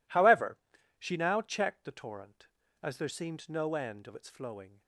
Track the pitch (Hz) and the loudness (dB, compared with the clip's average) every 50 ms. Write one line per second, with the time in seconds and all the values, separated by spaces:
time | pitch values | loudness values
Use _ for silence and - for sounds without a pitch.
0 | _ _ - 180 185 220 226 - 110 95 - _ _ _ _ _ _ _ _ _ | _ _ 4 8 10 10 8 8 6 -8 -8 _ _ _ _ _ _ _ _ _
1 | - - 180 165 165 175 196 220 214 - - - 202 185 - _ _ - - - | -8 -6 -4 -2 0 0 0 0 -2 -4 -2 -2 -2 -2 -2 _ _ -14 -14 -12
2 | - 117 104 101 98 104 104 _ - _ _ _ _ _ _ _ - 151 - - | -12 -10 -10 -12 -14 -16 -20 _ -20 _ _ _ _ _ _ _ -8 -8 -6 -4
3 | 165 139 - - 175 165 160 147 - - 156 160 156 156 160 151 135 117 104 104 | -6 -6 -6 -6 -8 -8 -8 -10 -12 -8 -4 -4 -2 -2 -2 -4 -4 -6 -8 -12
4 | 101 - 104 - - - - - 135 120 110 101 95 95 101 104 _ | -16 -16 -18 -16 -18 -18 -14 -12 -12 -10 -10 -12 -14 -18 -20 _ _